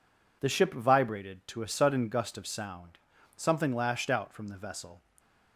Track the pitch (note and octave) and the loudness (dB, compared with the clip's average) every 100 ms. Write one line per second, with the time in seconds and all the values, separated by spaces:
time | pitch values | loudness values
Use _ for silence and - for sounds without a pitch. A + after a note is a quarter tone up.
0 | _ _ _ _ C3+ - F#3 C3+ A#2 C3+ | _ _ _ _ -2 2 2 4 6 6
1 | A#2 G#2 G2 F#2 - A#2 G#2+ - C#3+ C3+ | 6 -2 -8 -14 -12 -8 -6 4 4 4
2 | A2+ B2 A2 - - - G#2 F2 E2+ - | 0 -2 -4 -10 -10 -8 -8 -10 -16 -20
3 | _ _ _ - - D#3+ D3+ A#2+ A#2+ A#2+ | _ _ _ -4 0 2 0 0 0 -2
4 | - A#2+ G2 - G#2 G2+ G2+ - F2+ F2 | 0 -2 -2 -12 -12 -10 -10 -10 -12 -20
5 | _ _ _ _ _ | _ _ _ _ _